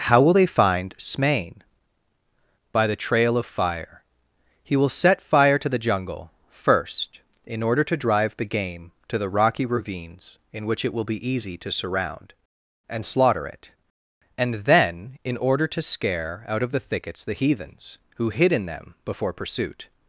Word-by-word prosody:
"How 120 Hz, +1 st, +7 dB
will 155 Hz, +7 st, +7 dB
they 190 Hz, 0 st, +6 dB
find 95 Hz, -, +1 dB
Smain?" 135 Hz, -10 st, 0 dB, 1.1 s
"By 110 Hz, 0 st, +3 dB
the 105 Hz, -, -1 dB
trail 115 Hz, +3 st, +2 dB
of 120 Hz, -, -1 dB
fire. 85 Hz, -2 st, -5 dB, 0.6 s
He 140 Hz, -, 0 dB
will 140 Hz, +1 st, +4 dB
set 180 Hz, +8 st, +4 dB
fire 140 Hz, -1 st, +5 dB
to 145 Hz, -, -3 dB
the 125 Hz, -4 st, -3 dB
jungle, 95 Hz, -6 st, -4 dB, 0.2 s
first, -, -, 0 dB, 0.3 s
in 115 Hz, -1 st, -8 dB
order 120 Hz, +7 st, +2 dB
to 170 Hz, +2 st, -2 dB
drive 110 Hz, -4 st, 0 dB
the 115 Hz, -, -4 dB
game 90 Hz, -5 st, -6 dB, 0.2 s
to 115 Hz, -, -1 dB
the 100 Hz, -2 st, -4 dB
rocky 110 Hz, +6 st, +1 dB
ravines 95 Hz, -7 st, -7 dB, 0.2 s
in 110 Hz, -1 st, -9 dB
which 115 Hz, 0 st, -2 dB
it -, -, -2 dB
will 115 Hz, -1 st, -3 dB
be 110 Hz, +2 st, -6 dB
easy 110 Hz, -9 st, -2 dB
to -, -, -9 dB
surround -, -, -3 dB, 0.5 s
and 115 Hz, -2 st, -7 dB
slaughter 130 Hz, +1 st, +3 dB
it, -, -, -15 dB, 0.7 s
and 120 Hz, -4 st, -2 dB
then 100 Hz, +13 st, +3 dB
in 125 Hz, -1 st, -3 dB
order 135 Hz, +6 st, +1 dB
to 165 Hz, -, -5 dB
scare 85 Hz, -, -1 dB
out 110 Hz, +2 st, -3 dB
of 125 Hz, -, -2 dB
the -, -, -1 dB
thickets -, -, -6 dB
the -, -, -4 dB
heathens, 140 Hz, +1 st, -3 dB, 0.2 s
who 115 Hz, -1 st, -2 dB
hid 170 Hz, -, +3 dB
in 105 Hz, -, 0 dB
them 80 Hz, -5 st, -12 dB
before -, -, -5 dB
pursuit. -, -, -5 dB
115 Hz, 170 wpm, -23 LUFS, 100-130 Hz, 1.1 s, How